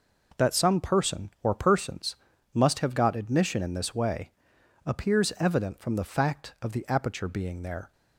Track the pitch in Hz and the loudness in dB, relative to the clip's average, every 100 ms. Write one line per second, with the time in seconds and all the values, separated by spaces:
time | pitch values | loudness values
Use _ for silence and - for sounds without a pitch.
0 | _ _ _ - 131 - 180 190 - 190 | _ _ _ 0 0 4 2 2 2 2
1 | - - 101 _ 110 101 180 196 - - | 2 -6 -10 _ 0 2 4 4 0 -8
2 | - - _ _ _ 117 135 - 139 127 | -10 -10 _ _ _ 2 2 4 -2 2
3 | 113 113 107 143 180 - 90 87 - 117 | 2 2 0 0 2 -2 -2 -4 -4 -2
4 | 117 80 - _ _ _ _ _ - - | -2 -4 -8 _ _ _ _ _ -6 -4
5 | 202 214 202 - 180 160 98 - - 107 | 0 2 2 0 0 2 -2 -6 -4 -4
6 | 98 - 143 147 - _ 117 120 117 131 | -2 0 0 -2 -14 _ -6 -6 -2 -2
7 | 123 - 92 98 92 87 90 87 92 _ | -2 -6 -6 -4 -6 -6 -8 -8 -10 _
8 | _ | _